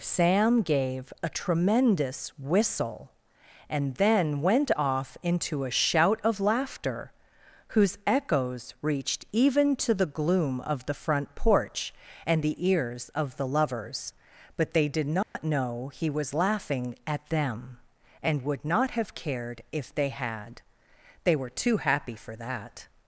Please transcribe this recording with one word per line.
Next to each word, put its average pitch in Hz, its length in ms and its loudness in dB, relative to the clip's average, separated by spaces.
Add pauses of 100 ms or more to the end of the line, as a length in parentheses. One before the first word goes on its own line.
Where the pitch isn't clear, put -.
Sam 202 600 2
gave 131 580 0
a 160 80 -4
tremendous 180 1080 2
whistle 139 720 -2 (580)
and 143 260 -2
then 180 460 2
went 226 340 2
off 131 460 -2
into 170 420 0
a 127 80 -4
shout 175 520 2
of 214 160 0
laughter 202 720 -2 (580)
whose 202 380 2
echoes 135 760 0
reached 147 500 -2
even 277 440 4
to - 180 0
the 185 140 2
gloom 151 580 0
of 139 220 -4
the 147 80 -2
front 143 400 -2
porch - 580 2 (320)
and 160 180 2
the 151 120 0 (100)
ears 127 480 0
of 143 240 -4
the 135 100 -2
lovers. 131 680 -2 (440)
But 160 160 -2
they 151 140 4
did 147 220 -2
not 170 340 -2
know 131 500 -2
he 160 160 -2
was 147 240 -4
laughing 151 600 -2 (100)
at 147 240 -6
them 127 500 -2 (440)
and 147 200 0
would 139 220 -4
not 190 260 0
have - 240 -4
cared 120 480 -6 (100)
if 147 200 -6
they 143 180 0
had. 113 500 -8 (640)
They 165 100 6
were 131 160 -4
too 233 280 0
happy 139 360 0
for 113 220 -12
that. 117 500 -10 (200)